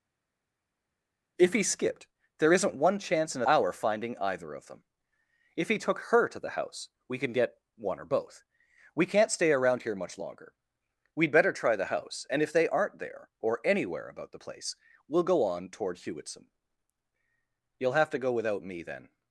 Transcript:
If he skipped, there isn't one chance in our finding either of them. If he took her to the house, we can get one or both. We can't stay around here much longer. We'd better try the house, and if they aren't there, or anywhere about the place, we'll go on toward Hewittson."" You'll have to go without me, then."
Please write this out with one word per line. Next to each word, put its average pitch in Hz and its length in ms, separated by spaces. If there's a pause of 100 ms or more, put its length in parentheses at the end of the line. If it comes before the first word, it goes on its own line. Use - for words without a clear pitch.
(1400)
If 180 140
he 214 100
skipped, - 440 (320)
there 156 140
isn't 190 220
one 175 240
chance 156 380
in 123 80
our 120 260
finding 110 460
either 85 360
of 67 120
them. - 180 (720)
If 170 140
he 214 80
took - 220 (100)
her 233 200
to - 100
the 139 100
house, - 400 (180)
we 127 120
can 131 120
get 117 260 (200)
one 92 220
or 76 60
both. - 360 (540)
We 170 100
can't 208 260
stay 160 200
around 127 320
here 107 120
much 90 220
longer. 73 380 (600)
We'd 151 160
better 175 220
try 120 220
the 95 180
house, - 380
and 143 100
if 147 100
they 165 160
aren't - 300
there, - 320 (100)
or 113 240
anywhere 98 440
about 76 240
the - 80
place, - 380 (340)
we'll 170 140
go 160 200
on 90 240
toward 92 300
Hewittson."" - 500 (1300)
You'll 127 200
have 151 120
to 147 60
go 127 140
without 107 320
me, 90 180
then." 71 280 (220)